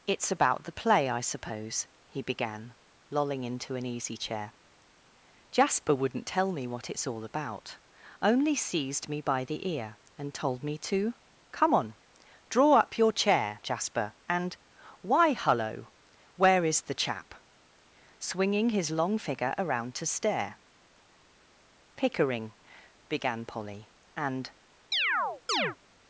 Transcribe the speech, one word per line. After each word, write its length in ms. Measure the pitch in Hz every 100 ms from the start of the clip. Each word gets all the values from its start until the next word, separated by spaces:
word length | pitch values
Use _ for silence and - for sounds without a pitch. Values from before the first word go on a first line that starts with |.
| -
"It's 240 | 196 -
about 320 | 180 135 -
the 80 | -
play, 380 | - 226 190 135
I 120 | 120
suppose," 680 | - 143 - 110 110 - - _ _
he 160 | 139
began, 500 | 131 123 117 107 117 - _ _ _
lolling 320 | 147 143 139
into 320 | 123 123 -
an 100 | 127
easy 320 | 123 120 - 110
chair; 360 | - 110 104 - _ _ _ _ _ _ _ - _
"Jasper 420 | - 277 - -
wouldn't 320 | 135 131 123 -
tell 280 | 185 190
me 120 | 165 123
what 240 | 120 -
it's 160 | - 139
all 160 | 113
about; 580 | 110 151 139 101 - - _ - - -
only 340 | 196 247 302 294
seized 540 | - 170 135 139 -
me 100 | 147
by 240 | 147 131
the 240 | 131 151 190
ear, 300 | 151 107 110 - -
and 160 | 143
told 300 | - 143 127
me 140 | 147 151
to 380 | - 196 214 - _ _ _
come 220 | - 330
on. 220 | 214 113 - _ _ - - _
Draw 300 | 233 294 285
up 180 | - -
your 160 | 220
chair, 480 | - 208 165 104 104
Jasper, 520 | - 120 - 117 107 - -
and 300 | 175 180 - _ - - -
why, 320 | 180 285 330
hullo! 540 | 247 156 120 110 113 113 _ _ _ - -
where 280 | 185 185
is 160 | 160 156
the 140 | -
chap?" 400 | 139 - 98 - - _ _ _ _ _ _ - _
swinging 520 | - 175 196 202 233
his 200 | 208 156
long 280 | 160 175 214
figure 360 | - 135 127 -
around 360 | 175 123 117 -
to 100 | 160
stare. 520 | - 214 147 101 - _ _ _ _ _ _ _ _ _ _ _ _ _ -
"Pickering," 560 | 262 - 143 120 110 - - - - _ _
began 340 | 151 135 117
Polly; 480 | 117 117 104 104 110 _ _ -
and 360 | 139 131 127 - _ _ _ - - 831 855 587 - - 494 - _ _